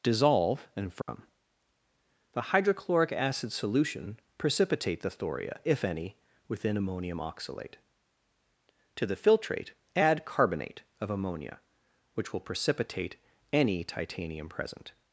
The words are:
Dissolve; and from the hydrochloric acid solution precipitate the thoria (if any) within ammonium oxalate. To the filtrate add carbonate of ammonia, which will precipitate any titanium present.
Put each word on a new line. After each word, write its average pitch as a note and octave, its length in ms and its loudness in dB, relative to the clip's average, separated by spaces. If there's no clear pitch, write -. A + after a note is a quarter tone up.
Dissolve; A#2 720 4
and G2 160 -4
from - 320 -10
the A#2+ 100 -2
hydrochloric F#3+ 680 2
acid B2+ 400 -2
solution G#2+ 680 0
precipitate C#3+ 640 0
the G2+ 100 -2
thoria C2 520 -6
(if D3 200 2
any) F2 340 -4
within G#2+ 280 -2
ammonium F2+ 440 -4
oxalate. - 560 -10
To - 100 -2
the F#2+ 100 -2
filtrate - 580 2
add D#3 300 4
carbonate F2 560 0
of G#2 120 -4
ammonia, F2+ 480 -4
which - 180 -4
will F#2+ 60 -4
precipitate - 760 -2
any A2 300 4
titanium D#2+ 680 -6
present. - 460 -10